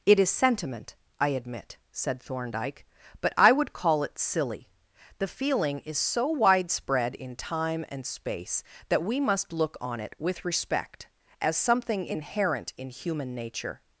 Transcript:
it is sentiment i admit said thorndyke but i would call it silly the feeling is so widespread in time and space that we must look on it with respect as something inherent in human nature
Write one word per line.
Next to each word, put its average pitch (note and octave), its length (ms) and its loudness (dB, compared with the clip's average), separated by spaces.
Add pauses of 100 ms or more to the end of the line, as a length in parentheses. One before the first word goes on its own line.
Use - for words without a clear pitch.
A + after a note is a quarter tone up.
it G3+ 140 8
is F#3+ 120 4
sentiment F3 640 0 (240)
i D3 100 4
admit B2 480 -6 (140)
said C3 300 -4
thorndyke B2 640 -6 (360)
but - 160 0
i G#3 140 10
would C4+ 220 2
call D#3 300 2
it - 140 -6
silly B2+ 540 -4 (480)
the G3 80 -2
feeling F#3+ 540 -2
is D3+ 180 -6
so - 280 0
widespread F#3+ 880 2
in B2+ 220 -10
time D#3+ 540 -2
and C3+ 160 -8
space - 580 -6 (260)
that D#3+ 140 4
we A3+ 160 -2
must G#3+ 340 0
look D#3+ 260 0
on A#2+ 200 -6
it - 180 -8
with F3 260 -4
respect - 640 -4 (320)
as D#3+ 180 0
something A#3 500 0
inherent D#3 680 -2
in C3 120 -8
human C3+ 460 -4
nature - 480 -8 (160)